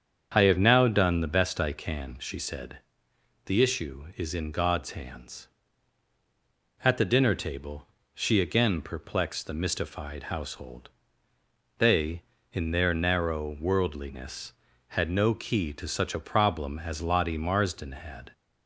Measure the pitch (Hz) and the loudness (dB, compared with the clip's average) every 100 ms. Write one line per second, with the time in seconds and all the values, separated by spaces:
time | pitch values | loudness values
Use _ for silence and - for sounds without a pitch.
0 | _ _ _ 107 98 90 107 127 127 104 | _ _ _ 6 6 6 6 6 6 4
1 | 90 87 80 90 90 - 78 73 - 76 | 4 2 2 2 2 0 -2 -2 -6 -6
2 | 65 64 - 85 - 69 62 - _ _ | -6 -10 -10 -8 -8 -8 -10 -14 _ _
3 | _ _ _ _ - 98 127 - 73 67 | _ _ _ _ -2 4 4 2 -6 -8
4 | 78 - 85 85 78 80 87 85 - - | -12 -6 -4 -2 -2 0 2 0 -2 -12
5 | 64 60 62 - - _ _ _ _ _ | -12 -14 -16 -18 -18 _ _ _ _ _
6 | _ _ _ _ _ _ _ _ 131 - | _ _ _ _ _ _ _ _ 2 4
7 | 98 123 127 87 85 67 71 73 - _ | 4 4 4 2 -4 -6 -8 -10 -14 _
8 | _ - - 107 87 117 117 85 - 82 | _ -8 0 2 2 2 2 0 -4 -10
9 | - 95 82 - - 78 87 - 78 - | -4 -2 -2 -6 -8 -4 -2 -2 -6 -6
10 | 73 73 - 82 71 - 64 62 - _ | -10 -10 -6 -6 -6 -10 -14 -14 -18 _
11 | _ _ _ _ _ _ _ _ 117 90 | _ _ _ _ _ _ _ _ 4 4
12 | 78 85 _ _ _ 95 80 87 90 82 | 0 -6 _ _ _ -4 -2 2 2 2
13 | 87 90 85 78 76 73 82 95 90 71 | 2 2 0 -2 -6 -4 0 2 0 -4
14 | 69 64 65 - - _ _ _ _ - | -10 -10 -12 -12 -14 _ _ _ _ -2
15 | 82 92 107 110 - 113 80 71 90 - | 0 2 2 0 -2 -2 -2 -6 -8 -4
16 | 92 85 - 107 104 80 71 73 82 78 | -2 -4 0 2 2 2 -6 -6 -6 -4
17 | 85 90 85 80 82 98 98 - 71 65 | 0 2 2 -2 0 2 2 -2 -12 -12
18 | 78 69 - _ _ _ | -12 -14 -16 _ _ _